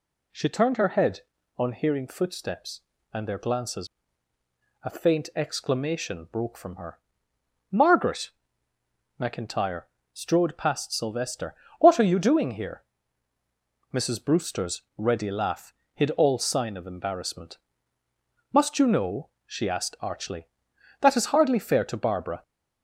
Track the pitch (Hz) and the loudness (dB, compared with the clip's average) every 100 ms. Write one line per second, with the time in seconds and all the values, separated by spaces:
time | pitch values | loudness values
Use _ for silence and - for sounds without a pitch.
0 | _ _ _ - 147 - 240 254 - - | _ _ _ -4 -4 2 2 4 2 4
1 | 139 95 _ _ _ - 123 117 156 143 | 2 0 _ _ _ -4 -4 0 0 0
2 | 131 - 180 - - 87 - - _ _ | -4 -4 -4 -4 -8 -8 -12 -16 _ _
3 | _ 110 107 98 117 123 117 - 87 _ | _ -8 -6 -4 -2 -2 -4 -8 -10 _
4 | _ _ _ _ _ _ _ _ - - | _ _ _ _ _ _ _ _ -12 0
5 | 175 156 151 - 147 - - 135 147 165 | 2 2 -2 -6 -4 -6 -2 -2 -2 -4
6 | - 87 82 110 117 - - - 85 - | -6 -10 -6 -4 -4 -6 -12 -10 -12 -14
7 | _ _ _ _ _ _ _ 196 311 254 | _ _ _ _ _ _ _ 4 6 6
8 | - 78 - _ _ _ _ _ _ _ | 4 -2 -12 _ _ _ _ _ _ _
9 | _ _ 123 - 113 117 98 87 - _ | _ _ -6 -4 -6 -2 -2 -4 -12 _
10 | _ - - 170 170 - 156 127 - - | _ -16 2 2 2 0 -2 -2 -6 -6
11 | 110 113 - - 80 - - - 339 330 | -4 -4 -4 -6 -8 -10 -20 6 6 8
12 | 202 180 208 311 165 104 95 - _ _ | 2 4 2 2 0 -4 -8 -10 _ _
13 | _ _ _ _ _ _ _ _ _ 131 | _ _ _ _ _ _ _ _ _ -4
14 | - 113 - 165 - - 90 - _ - | -4 -4 0 0 0 -6 -4 -6 _ -4
15 | 113 113 104 101 98 85 - _ _ - | 0 0 -2 -2 -2 -4 -10 _ _ -2
16 | 147 - 147 127 - 139 113 95 90 90 | -2 4 2 2 -2 -2 -4 -8 -10 -8
17 | 98 92 87 - 82 - _ _ _ _ | -6 -6 -8 -12 -16 -20 _ _ _ _
18 | _ _ _ _ _ 277 294 - 262 165 | _ _ _ _ _ 2 2 2 2 4
19 | 92 107 - _ _ - 101 90 - - | 0 -4 -10 _ _ -4 -2 -2 -6 -8
20 | 101 90 - 85 - _ _ _ _ _ | -8 -8 -8 -10 -12 _ _ _ _ _
21 | 277 254 - - 240 240 - 131 101 107 | 4 4 2 4 4 2 2 0 0 -2
22 | 117 95 85 85 _ _ _ _ | -2 -2 -4 -10 _ _ _ _